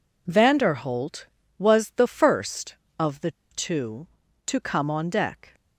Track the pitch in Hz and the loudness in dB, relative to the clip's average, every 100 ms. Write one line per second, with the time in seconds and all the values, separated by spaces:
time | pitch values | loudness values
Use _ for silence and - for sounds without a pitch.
0 | _ _ - 185 240 294 220 135 139 123 | _ _ -2 4 4 4 0 -2 -4 -6
1 | 143 - - _ _ _ 202 220 220 - | -6 -10 -20 _ _ _ 4 4 2 0
2 | 247 - 302 123 104 - - _ _ - | 0 4 2 2 -4 -12 -14 _ _ -4
3 | 156 139 170 _ _ - - 160 117 110 | -4 -4 -8 _ _ -12 -6 -4 -6 -10
4 | 165 _ _ _ - 269 - 165 147 151 | -16 _ _ _ -6 -6 -2 -2 -2 -4
5 | 170 214 139 - - _ _ | -2 -2 -4 -6 -20 _ _